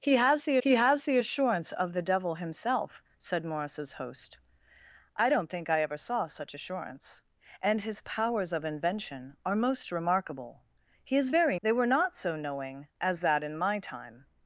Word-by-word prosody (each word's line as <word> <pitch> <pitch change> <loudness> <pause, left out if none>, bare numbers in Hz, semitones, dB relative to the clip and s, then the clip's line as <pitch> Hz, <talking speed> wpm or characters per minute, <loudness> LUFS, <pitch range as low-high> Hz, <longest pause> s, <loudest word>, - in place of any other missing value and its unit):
"He 280 -2 +5
has 280 +4 +5
the 280 -3 +3
he 270 -1 +6
has 275 +4 +5
the 270 -4 +3
assurance 240 - +2
of 180 -1 -2
the 180 -1 -2
devil 185 -2 0
himself," 180 +9 -2
said 170 -2 0
Morris's 150 -2 -4
host; - - -8 0.8
"I - - +4
don't 160 - +2
think 170 -3 -6
I 160 -1 +4
ever 150 -1 -2
saw 235 +4 -2
such 150 - -6
assurance. 145 -3 -5 0.4
And 210 +2 +2
his 215 0 -2
powers 220 -5 -1
of 160 -2 -2
invention 150 -4 -4
are 195 - -1
most 250 +2 0
remarkable. 170 -7 -2 0.4
He 270 - 0
is 270 -2 +3
very; 315 - +3
they 220 - +3
were 245 +1 +3
not 345 +9 +3
so 175 - +2
knowing 140 -1 -7
as 185 -1 +1
that 150 -3 +3
in 150 +1 -6
my 195 +5 0
time. 130 - -11
180 Hz, 180 wpm, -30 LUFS, 155-240 Hz, 0.8 s, he